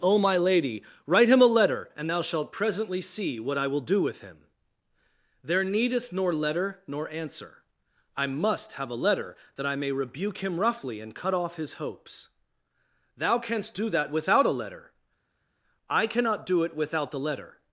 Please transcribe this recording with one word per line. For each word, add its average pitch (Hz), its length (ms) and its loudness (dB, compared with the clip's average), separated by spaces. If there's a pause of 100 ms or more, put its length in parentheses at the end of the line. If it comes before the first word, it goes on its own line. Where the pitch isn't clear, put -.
"O 196 160 4
my 196 180 4
lady, 175 460 2 (240)
write 208 220 6
him 254 160 8
a 233 120 6
letter 143 400 2
and 160 160 -4
thou 170 120 -2
shalt 156 320 -2
presently 190 480 -2
see 165 380 -4
what 135 180 -4
I 139 100 0
will 139 140 0
do 180 200 2
with 131 200 -2
him." 85 240 -18 (1000)
"There 180 220 0
needeth 233 480 0
nor 180 200 0
letter 160 540 -2
nor 147 220 -6
answer." 156 560 -10 (500)
"I 139 100 -2
must 160 480 -2
have 135 180 -8
a 120 120 -4
letter 127 320 0 (220)
that 139 100 -4
I 139 80 -2
may 143 160 -2
rebuke 135 460 -4
him 180 240 -4
roughly 135 400 -2
and 110 120 -12
cut 185 220 -2
off 175 220 -4
his 156 160 -6
hopes." - 560 -10 (880)
"Thou 190 220 0
canst - 360 -4
do 220 140 -2
that 147 240 0
without 190 340 2
a 151 80 2
letter." 98 380 -10 (920)
"I 180 200 2
cannot 226 400 0
do 180 160 2
it 165 120 -2
without 151 360 -2
the 135 100 -4
letter." 131 400 -6 (120)